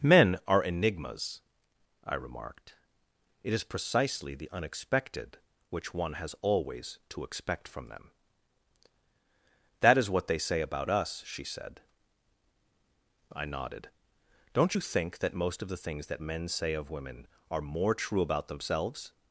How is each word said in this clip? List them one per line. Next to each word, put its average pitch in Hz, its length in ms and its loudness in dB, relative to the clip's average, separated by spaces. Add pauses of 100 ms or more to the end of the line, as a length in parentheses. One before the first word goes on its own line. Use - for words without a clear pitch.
"Men 135 440 10
are 98 160 6
enigmas," 87 760 0 (600)
I 69 120 -4
remarked. 62 580 -10 (720)
"It 107 100 -2
is 110 100 -2
precisely 110 720 -2
the 69 160 -10
unexpected - 880 -4 (320)
which - 240 -6
one 85 200 -2
has 80 280 -8
always 69 560 0 (120)
to - 140 -8
expect - 440 -6
from 62 220 -12
them." - 220 -18 (1700)
"That 127 180 10
is 107 100 0
what 92 160 2
they 80 140 0
say 82 220 0
about 71 280 -2
us," 95 360 0
she - 180 -10
said. - 380 -12 (1500)
I 76 140 -6
nodded. 67 460 -8 (600)
"Don't 160 220 4
you 208 60 0
think - 400 -2
that - 160 -2
most 87 260 -2
of 95 60 -6
the 92 100 -4
things 76 300 -8
that - 160 -6
men 80 280 -4
say 82 260 -2
of 76 160 -6
women 67 360 -10 (240)
are 78 120 -2
more 85 320 0
true - 260 0
about 76 280 0
themselves? 82 640 -4 (180)